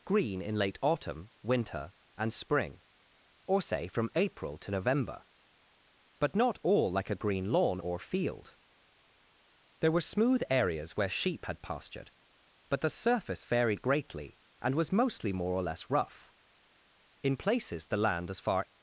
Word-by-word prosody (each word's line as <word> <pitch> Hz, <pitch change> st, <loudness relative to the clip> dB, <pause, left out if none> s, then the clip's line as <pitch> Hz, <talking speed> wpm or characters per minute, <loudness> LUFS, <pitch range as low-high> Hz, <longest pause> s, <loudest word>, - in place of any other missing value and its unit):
Green 185 Hz, -, +1 dB
in 105 Hz, +2 st, -4 dB
late 100 Hz, -2 st, 0 dB
autumn, 135 Hz, -, -1 dB
winter, 105 Hz, -, -1 dB, 0.2 s
and 110 Hz, +1 st, 0 dB
spring, -, -, +2 dB, 0.7 s
or 195 Hz, +1 st, +3 dB
say -, -, -1 dB
from 115 Hz, -1 st, -2 dB
April 165 Hz, -, -1 dB
to 100 Hz, -, -9 dB
November, 125 Hz, +6 st, 0 dB, 1.0 s
but 145 Hz, +5 st, +1 dB
not 235 Hz, +1 st, +3 dB
all 185 Hz, -, +4 dB
like 95 Hz, +1 st, -1 dB
a 105 Hz, -3 st, -3 dB
green 100 Hz, -1 st, -1 dB
lawn 95 Hz, -6 st, +3 dB
or 90 Hz, -1 st, -4 dB
field: -, -, -4 dB, 1.3 s
there 160 Hz, -, +5 dB
were 170 Hz, 0 st, +4 dB
smooth 245 Hz, +4 st, +4 dB
areas 85 Hz, -, +1 dB
where -, -, +1 dB
sheep -, -, -1 dB
had -, -, -7 dB
pastured, -, -, -8 dB, 0.6 s
but 140 Hz, +1 st, -1 dB
the 155 Hz, -, +2 dB
surface 235 Hz, -4 st, +2 dB
varied 120 Hz, -4 st, +1 dB
greatly 125 Hz, -, -2 dB, 0.2 s
and 125 Hz, +2 st, 0 dB
was 165 Hz, +3 st, +1 dB
mostly 220 Hz, -, +3 dB
more 90 Hz, -1 st, -2 dB
or 95 Hz, -, 0 dB
less 80 Hz, -3 st, -5 dB
rough. -, -, -1 dB, 0.9 s
In 135 Hz, -1 st, +2 dB
places 195 Hz, -, 0 dB
the 105 Hz, -, 0 dB
land 90 Hz, -4 st, +1 dB
as 95 Hz, -, -2 dB
far -, -, 0 dB
115 Hz, 155 wpm, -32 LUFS, -, 1.3 s, there